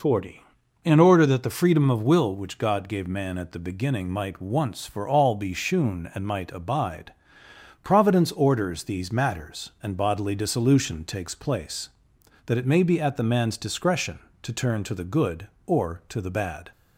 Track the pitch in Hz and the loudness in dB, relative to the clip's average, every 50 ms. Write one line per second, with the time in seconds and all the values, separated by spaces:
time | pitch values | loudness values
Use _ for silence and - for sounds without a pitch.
0 | - 151 123 98 92 - - - _ _ _ _ _ _ _ _ _ 165 151 151 | 2 2 2 2 0 -6 -16 -20 _ _ _ _ _ _ _ _ _ 4 6 8
1 | 165 185 185 165 156 139 135 120 - 120 - - 170 180 170 160 143 135 123 110 | 10 10 8 8 8 6 4 2 0 -4 -2 2 2 4 4 4 4 4 2 2
2 | 107 127 165 180 135 101 95 98 98 92 - _ 117 110 101 98 92 95 107 98 | 2 4 4 4 4 0 -2 -6 -8 -10 -6 _ -2 -2 -2 -2 -4 -6 -6 -6
3 | 92 90 92 98 98 92 92 90 87 85 - 85 85 90 92 92 123 143 135 101 | -4 -4 -4 -4 -4 -6 -6 -6 -8 -8 -10 -10 -10 -10 -6 -4 -4 -2 -2 -4
4 | 92 90 92 104 101 98 87 - 92 95 113 156 156 117 87 - - - - 104 | -4 -4 -4 -4 -4 -6 -8 -10 -8 -4 -2 -2 -2 -2 -6 -10 -14 -10 -8 -8
5 | 101 131 135 147 143 127 110 101 101 95 90 - - - 185 185 151 113 92 87 | -4 0 2 2 2 2 0 -2 -6 -6 -6 -6 -4 -2 0 0 0 0 -2 -4
6 | 82 - - 95 98 104 104 98 87 - - 92 85 90 131 156 127 92 80 - | -10 -10 -8 -8 -6 -4 -4 -6 -6 -8 -12 -12 -6 -4 -2 -2 -2 -4 -6 -12
7 | - - - _ _ _ _ - - - - - - - - _ _ - 185 208 | -16 -20 -20 _ _ _ _ -20 -20 -20 -20 -20 -20 -20 -20 _ _ 4 4 6
8 | 208 208 185 180 170 - - - 143 139 135 113 101 90 85 - - - 101 92 | 6 6 6 4 4 2 2 2 4 4 4 2 0 -2 -4 -6 -6 -6 -6 -6
9 | 92 90 107 117 139 131 98 82 78 - - - - - _ _ - 107 95 90 | -4 -2 -2 0 0 0 -2 -6 -12 -14 -14 -14 -14 -14 _ _ -8 -8 -4 -2
10 | 101 104 104 98 101 101 101 98 107 101 - 123 117 131 139 131 - - 85 80 | 0 0 0 0 -2 -4 -2 -2 -4 -2 -2 0 4 4 4 4 2 0 -8 -8
11 | 80 - - 98 87 - - _ - 151 131 95 - - - - - - _ _ | -8 -8 -8 -8 -8 -10 -12 _ -4 -4 -4 -4 -6 -10 -12 -12 -12 -14 _ _
12 | _ _ _ _ _ _ _ _ _ - 120 120 127 127 147 175 185 170 175 147 | _ _ _ _ _ _ _ _ _ -2 -2 -2 0 2 4 4 4 4 2 2
13 | 151 143 135 - 117 110 120 120 117 113 - - - 107 - - - 175 180 - | 0 -2 -2 0 0 0 2 2 0 -2 -4 -6 -8 -8 -8 -2 0 0 0 0
14 | - - 78 - - _ _ _ - - 120 - - 123 113 107 98 - 113 92 | -4 -6 -8 -12 -20 _ _ _ -12 -10 -6 -2 -2 -2 -2 -2 -4 -6 -8 -8
15 | 87 90 104 160 147 92 82 82 98 - _ _ _ - 180 135 95 82 85 90 | -8 -2 0 0 0 0 -2 -8 -12 -18 _ _ _ 0 0 0 0 -2 -6 -10
16 | _ _ - 117 92 92 92 107 101 90 76 73 87 - _ _ _ _ _ | _ _ -8 -6 -6 -4 -4 -2 -4 -4 -6 -12 -16 -20 _ _ _ _ _